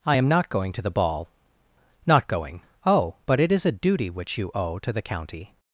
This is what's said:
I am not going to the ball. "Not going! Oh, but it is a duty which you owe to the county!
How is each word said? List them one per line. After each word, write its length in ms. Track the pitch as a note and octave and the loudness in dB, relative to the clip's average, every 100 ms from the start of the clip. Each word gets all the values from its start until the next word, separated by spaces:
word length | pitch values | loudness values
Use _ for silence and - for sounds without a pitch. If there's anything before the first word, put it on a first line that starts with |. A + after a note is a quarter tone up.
I 100 | - | 2
am 160 | C3+ C3 | 2 4
not 180 | E3+ - | 2 2
going 240 | G2+ F#2+ | -2 -2
to 100 | F2+ | -4
the 80 | F#2 | -2
ball. 400 | F#2+ E2+ D#2 E2 _ _ _ _ _ _ _ - | 0 0 -2 -8 _ _ _ _ _ _ _ 2
"Not 220 | D3 - | 4 4
going! 340 | F2 D2 F2 _ _ F#3 | -6 -6 -12 _ _ 2
Oh, 320 | G3 E2+ - - | 2 2 -6 0
but 160 | C3 | 2
it 100 | E3 | 4
is 140 | F#3+ F#3 | 2 0
a 120 | G#2 | 0
duty 320 | F#3 F#3+ F#2+ | 0 0 -2
which 280 | F2 F2 - | -6 -6 -6
you 120 | F#2 G2 | -4 -2
owe 240 | E2+ E2+ | -4 -4
to 140 | - | -4
the 80 | A2 | -4
county! 560 | - F2+ D#2+ E2 G2 _ _ | -4 -8 -8 -12 -16 _ _